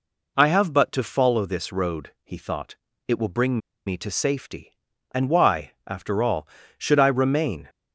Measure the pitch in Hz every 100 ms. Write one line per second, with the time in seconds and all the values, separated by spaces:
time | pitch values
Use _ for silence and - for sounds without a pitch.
0 | _ _ _ - 147 180 190 143 123 -
1 | 120 - 127 120 95 90 - 92 90 80
2 | 71 _ _ 87 - 78 67 - _ _
3 | - 117 110 92 127 123 _ _ - 90
4 | 104 - 139 143 - 69 - _ _ _
5 | _ 131 131 175 135 82 73 _ - 95
6 | - 101 120 82 - - - _ - 147
7 | 139 127 131 143 151 80 73 _ _